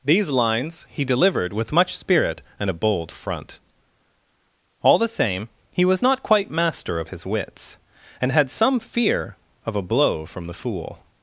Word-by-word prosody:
These 155 +5 +3
lines 125 +6 0
he 140 - -3
delivered 130 - +2
with 110 +2 -3
much 175 +4 +4
spirit 180 -4 +1 0.2
and 105 - -1
a - - 0
bold 85 -3 -1
front. 65 - -8 1.2
All - - +7
the 230 - +1
same, 110 - 0 0.2
he 180 - +3
was 185 +2 +2
not 265 +1 +3
quite 210 -2 +3
master 165 - -1
of 80 0 -5
his 90 -2 -10
wits, 100 -2 -4 0.4
and 125 +1 +1
had 145 -3 +4
some 245 - +3
fear 235 0 -1 0.3
of 115 -2 -4
a 100 - 0
blow 105 - +2
from 85 +1 -10
the 85 - -8
fool. 95 -3 -7
130 Hz, 170 wpm, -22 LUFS, -, 1.2 s, All